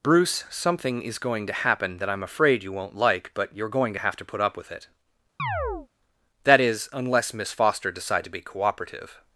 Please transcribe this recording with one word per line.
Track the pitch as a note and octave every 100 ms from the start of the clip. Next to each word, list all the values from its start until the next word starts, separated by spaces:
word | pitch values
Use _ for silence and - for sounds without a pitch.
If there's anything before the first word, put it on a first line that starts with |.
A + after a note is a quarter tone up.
Bruce, | C#3+ E3+ F3 - -
something | - F3 F3 C3 A#2+
is | A2+ A2
going | B2+ A2+
to | G2+
happen | - B2+ A2 F#2 F2+
that | G2
I'm | G2
afraid | F#2 - D3+ B2
you | F#2+
won't | F#2+ F#2+
like, | G2+ A#2 A2+ -
but | - G2
you're | F#2+ A2
going | C3 B2
to | F#2+
have | G#2 -
to |
put | G2 G2+
up | G#2
with | F2 -
it. | E2+ - _ _ _ _ - C6+ F5 B4+ F#4 C4+ _ _ _ _ _
That | - C3+
is, | B2 A2 -
unless | C#3 B2+ B2 -
Miss | A2 G2
Foster | - A2 - F#2+
decide | F2 - F#2+
to | E2+
be | F2
cooperative." | - G2 G2+ - - - - - _